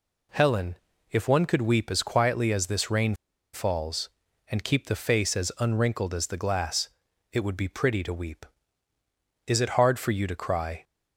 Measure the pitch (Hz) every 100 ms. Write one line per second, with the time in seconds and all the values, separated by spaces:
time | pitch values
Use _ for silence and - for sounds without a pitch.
0 | _ _ _ - 147 107 90 85 _ _
1 | _ 113 - 143 170 147 113 117 - 95
2 | - 120 120 120 117 104 87 101 - 107
3 | 110 101 _ _ _ - 101 85 78 -
4 | - _ _ _ _ 107 - 139 - 104
5 | - 113 98 98 90 - 120 110 120 113
6 | 95 87 - 92 98 95 80 - - _
7 | _ _ _ 120 101 92 98 - 135 107
8 | 87 87 85 78 - _ _ _ _ _
9 | _ _ _ _ - 117 120 - 123 127
10 | - 101 98 90 - 87 82 82 _ _
11 | _